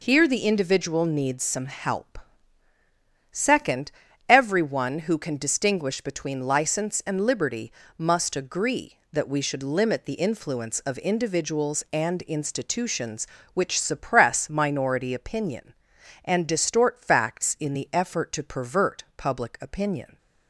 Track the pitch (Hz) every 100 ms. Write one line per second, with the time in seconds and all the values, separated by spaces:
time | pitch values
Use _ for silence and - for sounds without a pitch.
0 | - 277 330 247 214 214 180 190 175 160
1 | 170 151 135 127 - 135 135 - 143 107
2 | - - - _ _ _ _ _ _ _
3 | _ _ _ - - 294 294 127 147 -
4 | _ _ - 254 233 190 151 135 123 151
5 | 160 160 175 147 143 - 208 196 139 -
6 | 143 - 139 135 127 143 156 - 208 -
7 | - 190 220 247 147 117 113 - - -
8 | 165 170 - 147 135 170 233 226 78 _
9 | _ - 123 143 135 135 135 160 226 151
10 | - 139 190 220 - 127 113 - - 127
11 | 175 220 233 175 156 156 147 151 - 156
12 | 165 180 - 151 147 - - - 240 -
13 | 117 110 - - - - 180 - - 147
14 | - 233 127 - - 151 147 143 131 127
15 | 127 123 - 220 202 120 - _ _ _
16 | - - - 180 160 160 - 226 240 -
17 | - 139 113 - - - 147 139 - 175
18 | 175 - - - 147 135 123 170 185 -
19 | - - 143 131 120 - 135 - 202 156
20 | 110 _ _ _